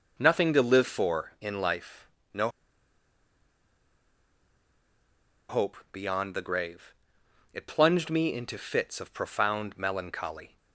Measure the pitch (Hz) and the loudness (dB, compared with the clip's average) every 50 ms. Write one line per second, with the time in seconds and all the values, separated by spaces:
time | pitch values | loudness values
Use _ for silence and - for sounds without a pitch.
0 | _ _ _ - 127 156 165 - 175 160 147 143 123 120 127 127 123 - - - | _ _ _ 4 4 4 6 6 2 4 6 4 6 8 6 6 6 4 0 0
1 | 101 87 82 78 - - - _ 107 107 101 98 95 87 85 87 - - - - | 0 0 0 -2 -4 -6 -16 _ -8 -6 -4 -2 0 0 -2 -2 -6 -16 -20 -20
2 | - _ _ _ _ _ - 98 107 113 - _ _ _ _ _ _ _ _ _ | -20 _ _ _ _ _ -2 -2 -2 -2 -2 _ _ _ _ _ _ _ _ _
3 | _ _ _ _ _ _ _ _ _ _ _ _ _ _ _ _ _ _ _ _ | _ _ _ _ _ _ _ _ _ _ _ _ _ _ _ _ _ _ _ _
4 | _ _ _ _ _ _ _ _ _ _ _ _ _ _ _ _ _ _ _ _ | _ _ _ _ _ _ _ _ _ _ _ _ _ _ _ _ _ _ _ _
5 | _ _ _ _ _ _ _ _ _ - - 120 104 98 - - - _ - 98 | _ _ _ _ _ _ _ _ _ -4 0 0 0 0 -4 -14 -20 _ -12 -8
6 | 98 98 95 95 98 98 90 95 90 - 90 90 87 85 85 87 - - _ _ | -4 -2 -2 -2 -2 -4 -6 -8 -4 -2 -2 -2 -2 -4 -10 -16 -20 -20 _ _
7 | _ _ _ _ _ _ _ _ _ _ - - - - - - 151 165 175 180 | _ _ _ _ _ _ _ _ _ _ -14 -14 -14 -6 2 4 4 4 4 2
8 | 151 - 160 160 160 156 - 123 120 - 113 101 - - - 123 - - - - | 0 -2 -2 -2 -2 -2 -4 -6 -8 -10 -12 -12 -10 -2 -2 -2 -2 -2 -10 -12
9 | 95 - _ - 95 - - - 104 104 104 107 107 101 - 95 95 95 95 95 | -12 -12 _ -8 -8 -6 0 0 0 0 0 -2 -4 -8 -8 -6 -4 -4 -4 -4
10 | 90 87 - - - 80 80 78 - - _ _ _ _ | -6 -8 -8 -8 -8 -8 -8 -10 -16 -20 _ _ _ _